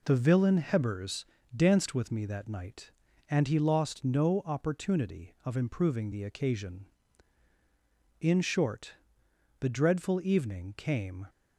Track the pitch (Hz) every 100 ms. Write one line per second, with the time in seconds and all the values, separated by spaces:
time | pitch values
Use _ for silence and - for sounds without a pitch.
0 | - 131 131 185 196 190 139 190 120 92
1 | 95 - - _ _ 117 170 196 - 131
2 | 110 113 104 101 101 101 92 - - _
3 | _ _ _ 147 139 156 151 156 151 -
4 | 131 135 160 190 160 147 156 147 - 185
5 | 101 87 87 _ 131 127 123 - 175 117
6 | 107 101 101 - 139 113 98 92 101 _
7 | _ _ _ _ _ _ _ _ _ _
8 | _ _ 160 180 170 - 135 104 - -
9 | _ _ _ _ _ _ 131 120 160 180
10 | 190 185 180 190 120 92 92 104 - 135
11 | 95 90 98 _ _